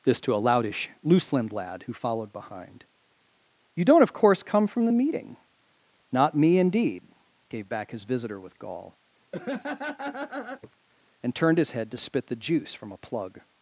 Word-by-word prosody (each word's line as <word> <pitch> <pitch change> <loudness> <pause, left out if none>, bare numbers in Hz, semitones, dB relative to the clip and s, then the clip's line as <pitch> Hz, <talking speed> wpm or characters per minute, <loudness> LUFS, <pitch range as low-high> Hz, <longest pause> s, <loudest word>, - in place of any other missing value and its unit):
this - - +2
to - - 0
a 105 - 0
loutish, 120 -3 +1
loose 170 +1 +4
limbed 120 -7 -1
lad 95 -3 -8
who 120 - -9
followed 115 -3 -5
behind. - - -16 0.9
"You 175 - -1
don't 320 +4 +9
of - - +6
course 200 -3 +5
come 210 +1 +2
from 230 +3 0
the 235 - +2
meeting?" 260 +7 0 0.7
"Not 145 +4 +2
me, 165 +5 +6
indeed!" 180 - +1 0.5
gave 105 -4 -10
back 105 +1 -7
his 110 -4 -11
visitor 115 -5 -5
with 90 -1 -20
gall, - - -13 2.3
and 125 +1 -4
turned 165 +4 +3
his 160 - +1
head 115 -3 -6
to 125 - -9
spit 130 +2 -3
the 125 - -5
juice 155 +8 -2
from 105 -1 -14
a 95 - -15
plug. - - -9
130 Hz, 165 wpm, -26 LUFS, 110-180 Hz, 2.3 s, don't